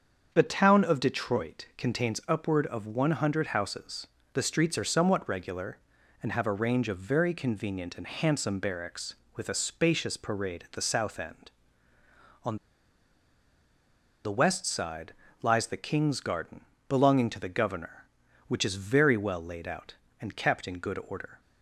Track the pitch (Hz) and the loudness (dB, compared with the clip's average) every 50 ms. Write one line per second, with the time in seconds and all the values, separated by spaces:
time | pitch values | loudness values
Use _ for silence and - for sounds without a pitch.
0 | _ _ _ _ _ _ _ 170 151 - - - 196 196 202 202 185 170 165 131 | _ _ _ _ _ _ _ 4 4 4 2 4 6 8 8 8 6 4 2 2
1 | 131 131 - - - - 123 110 82 78 - - - - _ - - 127 107 - | 2 0 0 -2 -4 -2 -2 -2 -2 -6 -12 -18 -20 -20 _ -4 -2 -2 0 0
2 | 123 117 110 - - - 165 156 - 170 156 151 143 - - 117 101 107 107 123 | -2 -2 -2 -4 -2 -4 -4 -2 0 0 0 0 0 -2 -6 -8 -8 -6 -2 0
3 | 135 156 160 120 156 151 147 156 151 - - 107 101 - - - - - - - | 0 0 2 2 0 0 0 -2 -2 0 -2 -2 -2 -2 -6 -12 -12 -12 -14 -14
4 | - _ _ _ _ _ _ 135 - - - 156 156 160 - 117 101 - - 165 | -14 _ _ _ _ _ _ -2 -2 0 2 2 2 2 2 -2 -2 0 2 2
5 | 175 190 190 - - - 98 95 87 - 90 90 92 110 - _ _ _ _ _ | 4 4 2 2 0 -4 -6 -4 -4 -6 -6 -6 -8 -8 -12 _ _ _ _ _
6 | _ _ _ _ - 117 101 120 104 110 101 98 113 117 123 127 123 107 98 92 | _ _ _ _ -6 -4 -2 0 0 0 0 0 0 2 2 2 0 0 -4 -6
7 | 95 98 135 156 175 175 170 170 - 127 110 95 107 104 95 92 87 87 - - | -2 0 2 2 2 0 -2 -2 -2 -2 -2 -2 -4 -6 -4 -6 -8 -8 -10 -12
8 | 87 - - - - 160 147 - - 110 98 95 - 101 90 87 87 87 _ - | -12 -12 -6 0 2 2 2 2 0 -2 -2 -2 -2 -4 -4 -4 -8 -10 _ -12
9 | - - - _ _ _ _ - 107 - 101 - - - - _ 165 170 165 - | -12 -14 -14 _ _ _ _ -10 -6 -6 -4 -4 -4 -6 -2 _ 2 2 2 2
10 | - 107 - - - - 107 98 101 92 85 85 - - - - - - - 120 | -2 -6 -8 -8 -6 -6 -4 -4 -4 -4 -6 -8 -12 -12 -8 -6 -4 -2 0 0
11 | 110 101 - - 85 78 - - - - _ _ _ _ _ _ _ _ _ _ | -2 -2 -4 -8 -10 -10 -12 -18 -20 -20 _ _ _ _ _ _ _ _ _ _
12 | _ _ _ - - - - _ _ 120 110 104 _ _ _ _ _ _ _ _ | _ _ _ -20 -20 -20 -20 _ _ -6 -6 -6 _ _ _ _ _ _ _ _
13 | _ _ _ _ _ _ _ _ _ _ _ _ _ _ _ _ _ _ _ _ | _ _ _ _ _ _ _ _ _ _ _ _ _ _ _ _ _ _ _ _
14 | _ _ _ _ _ 107 101 110 143 185 185 - - - - - 92 82 80 80 | _ _ _ _ _ -4 2 4 4 4 4 0 -4 -4 -4 -4 -4 -4 -6 -10
15 | 82 - - _ - - _ _ - 117 113 113 - - - - - - 151 151 | -12 -14 -18 _ -20 -20 _ _ 4 4 4 4 4 -2 -8 -10 -4 -2 0 2
16 | 151 151 131 - - 107 92 82 80 - - - - _ _ _ _ _ 139 127 | 2 2 0 0 -4 -4 -4 -4 -6 -8 -14 -20 -20 _ _ _ _ _ 4 6
17 | 135 139 139 131 120 110 - 98 101 92 90 - 113 98 95 85 82 - - - | 6 8 8 6 4 2 -2 -4 -8 -4 0 0 0 0 0 -6 -8 -10 -16 -20
18 | - _ _ _ _ _ _ _ _ _ 127 107 - 113 92 98 95 98 123 143 | -20 _ _ _ _ _ _ _ _ _ -2 -2 0 -2 -2 -4 -4 2 4 6
19 | 156 147 123 104 101 101 90 85 82 85 87 85 85 90 82 80 - - - _ | 8 6 6 4 2 -2 -2 -4 -6 -8 -10 -8 -8 -8 -8 -8 -10 -18 -20 _
20 | _ _ _ _ - 101 - - - 151 135 - - 98 92 87 - 104 95 95 | _ _ _ _ -10 -10 -8 -2 0 0 0 0 -4 -10 -10 -6 -6 -6 -6 -6
21 | - - 101 90 - - - _ _ _ _ _ | -6 -8 -10 -10 -10 -14 -16 _ _ _ _ _